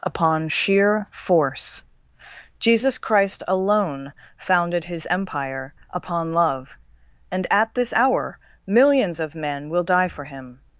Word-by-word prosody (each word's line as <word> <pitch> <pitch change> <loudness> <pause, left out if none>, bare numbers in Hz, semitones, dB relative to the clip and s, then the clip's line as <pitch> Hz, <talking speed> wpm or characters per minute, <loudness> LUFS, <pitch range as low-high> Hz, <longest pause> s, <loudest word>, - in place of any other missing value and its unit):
Upon 160 -1 -1
sheer 200 +5 +3
force. 150 -7 +1 0.7
Jesus 240 +3 +4
Christ 200 -4 +1
alone 185 -7 -1 0.2
founded 175 -2 0
his 170 -2 -7
empire 140 -7 -4 0.2
upon 170 -2 -4
love: 150 -6 -1 0.5
and 185 -1 -3
at 220 +2 +2
this 245 -1 0
hour 255 +3 +1 0.3
millions 235 - +3
of 160 0 -6
men 145 -1 -6
will 175 +1 0
die 180 0 +2
for 145 - -11
him. 130 -2 -14
175 Hz, 120 wpm, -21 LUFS, 150-200 Hz, 0.7 s, Jesus